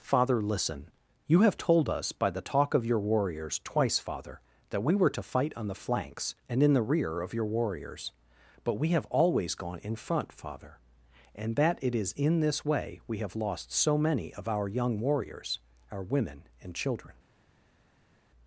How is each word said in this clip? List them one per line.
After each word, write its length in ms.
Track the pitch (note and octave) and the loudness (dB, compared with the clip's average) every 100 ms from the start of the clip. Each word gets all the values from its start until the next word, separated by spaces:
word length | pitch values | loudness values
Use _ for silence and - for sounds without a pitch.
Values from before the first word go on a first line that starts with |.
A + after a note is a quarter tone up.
"Father 400 | - B2+ B2 A#2+ | 2 2 4 2
Listen. 500 | G#2 G#2 - D2 D2 _ _ _ - | 0 0 -2 -4 -12 _ _ _ 2
You 140 | F3 | 6
have 140 | G#3+ | 6
told 320 | - - E3+ C3 | 4 4 4 4
us 240 | D2+ - | -2 -4
by 200 | - G#2 | 0 0
the 100 | F#2 | 0
talk 320 | - C3+ C#3+ | 0 2 4
of 120 | C3+ | 2
your 140 | A#2 A2+ | 2 0
Warriors, 600 | G#2 A2 G2 D#2 D#2 - | 2 2 0 -4 -6 -6
twice 360 | - D3+ B2+ - | -4 0 2 0
Father, 420 | - C#2+ - - _ _ _ | -4 -8 -8 -16 _ _ _
that 120 | G2+ | -2
we 120 | A#2+ | 0
were 160 | G3+ E3+ | 4 2
to 120 | - | 2
fight 300 | - B2+ D3+ | -2 0 0
on 120 | A#2 G#2 | -4 -6
the 80 | |
flanks 600 | F#2+ - A#2+ C#2+ - - - - | -6 -2 -2 -2 -8 -10 -10 -4
and 120 | B2 | 2
in 120 | D3 | 4
the 80 | C#3 | 4
rear 400 | A2 D#3+ F2 E2 | 2 0 0 -2
of 120 | F2+ | -4
your 120 | A2+ | -4
Warriors, 640 | G#2+ A2+ A2+ E2 C#2+ C#2+ - _ _ _ - - | -2 -2 -2 -4 -8 -10 -12 _ _ _ -20 -6
but 100 | - | -2
we 160 | G#2+ D#3+ | 0 2
have 160 | E3+ | 2
always 500 | - B2+ F3 C3 F2 | 2 2 4 4 0
gone 240 | - F2 F2+ | -4 -6 -6
in 160 | G#2 | -6
front 380 | A2+ - E3 - | -8 -2 -2 -2
Father; 460 | - D2+ C#2 C#2+ - _ _ _ - - | -10 -12 -10 -16 -20 _ _ _ -20 -18
and 220 | - A2 | -6 -2
that 240 | A2+ D#3 E3+ | 2 2 2
it 140 | C3 | 0
is 180 | A#2 G2 | 0 -2
in 280 | - D3 E3+ | 0 2 4
this 240 | D3+ - | 2 0
way 340 | D3 C#3 D#2+ D#2+ - | 0 0 -2 -10 -6
we 120 | A2 | -4
have 160 | G2+ | -4
lost 360 | A2 G#2+ F2+ - | -4 -4 -4 -2
so 260 | - D#3 D3+ | 0 2 2
many 360 | D3+ C#3 D#2+ | 2 0 -4
of 160 | - G#2+ | -6 -2
our 180 | G#2+ G2+ | -2 0
young 320 | A2+ B2 G#2+ | 0 0 0
Warriors, 600 | B2 D3 - - - - _ _ _ | 0 0 -2 -10 -8 -10 _ _ _
our 120 | G2 | -10
women 420 | F#2 C#3 F2+ C#2+ - _ | -2 0 0 -6 -20 _
and 140 | F2+ | -12
children. 380 | F2 C#3 A#2 - - _ _ _ _ _ _ _ _ _ _ _ _ | -4 -4 -4 -8 -20 _ _ _ _ _ _ _ _ _ _ _ _